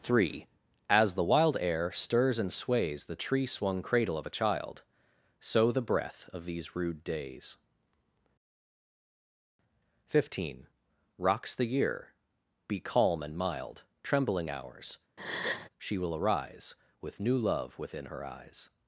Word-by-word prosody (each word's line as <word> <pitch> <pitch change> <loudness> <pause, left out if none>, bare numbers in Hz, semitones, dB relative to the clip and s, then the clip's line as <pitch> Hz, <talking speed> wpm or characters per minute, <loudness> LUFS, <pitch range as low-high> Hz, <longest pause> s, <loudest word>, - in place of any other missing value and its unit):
Three, 110 -9 +3 0.4
As 105 -3 +7
the 90 - +1
wild 155 - +6
air 85 0 0
stirs 120 0 +3
and 95 -5 -1
sways 85 - 0
The - - -7
tree 135 0 +1
swung 95 -7 -1
cradle 115 -7 +2
of 75 - -6
a - - -7
child, - - -1 0.6
So 115 +1 +4
the 130 - +1
breath 120 - -2
of 85 -2 -9
these 85 -2 -7
rude 85 -3 -3
days 70 -6 -6 2.5
fifteen - - 0 0.5
Rocks 95 +5 +2
the 125 - +1
Year: 135 +4 -1 0.5
be - - -2
calm 85 -2 +3
and 75 +2 -7
mild, 85 -9 -4 0.2
Trembling 100 - +1
Hours, 65 -3 -8 0.8
she 105 - -3
will 85 -3 -2
arise - - -1 0.3
With - - -10
new 120 +5 +3
love 115 -4 -1
within - - -8
her - - -9
eyes. - - -11
95 Hz, 130 wpm, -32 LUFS, 85-120 Hz, 2.5 s, As